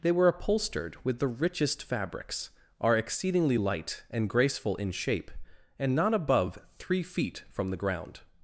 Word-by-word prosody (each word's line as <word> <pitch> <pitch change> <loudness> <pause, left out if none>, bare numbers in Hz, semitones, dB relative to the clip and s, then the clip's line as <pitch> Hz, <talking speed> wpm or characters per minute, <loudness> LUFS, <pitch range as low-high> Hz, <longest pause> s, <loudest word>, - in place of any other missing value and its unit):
They 170 - +4
were 180 +1 +6
upholstered 210 +4 0
with 130 -2 0
the 140 - +2
richest 150 +4 0
fabrics, - - -4 0.3
are 115 0 +5
exceedingly 155 - +2
light 100 -7 -2
and 110 -4 -1
graceful 125 -4 +2
in 100 -2 -3
shape, - - -2 0.5
and 135 -1 +1
not 210 +10 +3
above 135 - +2 0.2
three 185 0 -1
feet - - -3
from 100 -1 -4
the 95 - -3
ground. 95 -3 -4
130 Hz, 155 wpm, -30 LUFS, -, 0.5 s, were